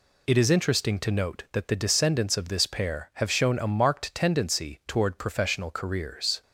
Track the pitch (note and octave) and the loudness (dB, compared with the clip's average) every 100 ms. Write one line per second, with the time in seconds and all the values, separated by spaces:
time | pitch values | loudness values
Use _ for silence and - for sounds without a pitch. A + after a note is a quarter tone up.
0 | _ _ - B2 A#2 F3 - B2 - G2+ | _ _ 2 4 6 4 4 0 0 -2
1 | - G2+ F2+ - - G#2+ - G2+ G2+ - | 0 0 0 -4 -6 -6 -2 -2 2 2
2 | D3+ C#3+ G2+ - F2 F#2+ - - F#2 D2+ | 2 2 0 -2 -2 -2 -2 -2 -4 -4
3 | - - G#2+ - B2+ B2 A2 G#2+ B2+ D3 | -10 -4 -2 2 2 2 0 2 2 2
4 | - - F3 D#3 F2+ - D2+ C#2+ - A#2 | -8 -2 0 0 0 -2 -4 -12 -4 0
5 | G2+ F2 G#2+ - G2 - E2+ - F#2+ F#2+ | 0 -2 -6 -2 -2 -2 -6 -8 -4 -4
6 | D2 - - - _ | -6 -6 -4 -4 _